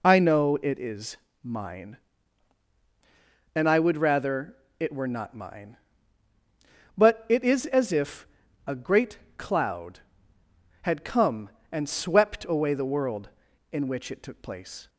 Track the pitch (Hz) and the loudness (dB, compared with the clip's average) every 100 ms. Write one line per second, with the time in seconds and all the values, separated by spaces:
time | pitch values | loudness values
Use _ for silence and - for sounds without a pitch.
0 | 185 190 170 151 147 143 143 131 123 104 | 6 6 6 4 2 0 -2 -4 -6 -8
1 | 110 - _ _ 120 113 98 92 95 120 | -12 -16 _ _ -10 -8 -8 -12 -14 -18
2 | _ _ _ _ _ _ _ _ _ _ | _ _ _ _ _ _ _ _ _ _
3 | _ _ _ _ _ 156 156 160 170 151 | _ _ _ _ _ 0 4 4 4 2
4 | 156 143 135 135 160 - _ _ 160 139 | 2 2 0 -4 -8 -18 _ _ -6 -4
5 | 131 120 107 113 95 101 104 123 _ _ | -4 -4 -8 -12 -14 -14 -20 -20 _ _
6 | _ _ _ _ _ _ _ _ _ - | _ _ _ _ _ _ _ _ _ 4
7 | 214 220 - 240 247 262 - 262 233 160 | 4 4 0 2 2 0 2 0 2 -2
8 | 143 - - _ _ _ - 131 123 202 | -2 -10 -20 _ _ _ -10 -10 2 2
9 | 247 - - - - 180 117 87 85 - | 2 -10 -20 -18 -4 -2 -2 -4 -12 -18
10 | _ _ _ _ _ _ _ _ - 165 | _ _ _ _ _ _ _ _ -6 -4
11 | - 240 190 110 104 _ _ 160 147 - | -2 2 2 0 -12 _ _ -6 -6 -6
12 | - 190 208 - - 156 151 139 135 143 | 2 4 4 -4 -4 -2 0 -2 -2 -2
13 | 131 107 98 _ _ _ _ 151 135 127 | -4 -6 -10 _ _ _ _ -6 -4 -6
14 | - 135 - - - 95 92 - - | -8 -12 -14 -14 -12 -12 -12 -20 -20